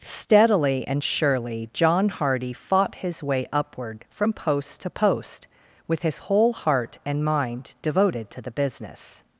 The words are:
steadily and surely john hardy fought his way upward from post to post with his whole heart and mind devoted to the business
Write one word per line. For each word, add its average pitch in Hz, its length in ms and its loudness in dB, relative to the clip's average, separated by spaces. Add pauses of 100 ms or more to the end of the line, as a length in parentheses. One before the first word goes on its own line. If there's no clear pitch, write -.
steadily 185 840 2
and 143 160 -2
surely 120 680 -2
john 175 360 4
hardy 127 440 -2
fought 190 420 0
his - 260 -6
way 135 300 -2
upward 120 600 -6
from 214 220 0
post - 480 -2
to 185 80 -6
post - 580 -2 (400)
with 165 140 0
his 156 180 -2
whole 220 360 2
heart 135 520 0
and 147 200 0
mind 131 560 -2
devoted 156 500 0
to 131 100 -10
the 120 120 -8
business - 720 -6 (160)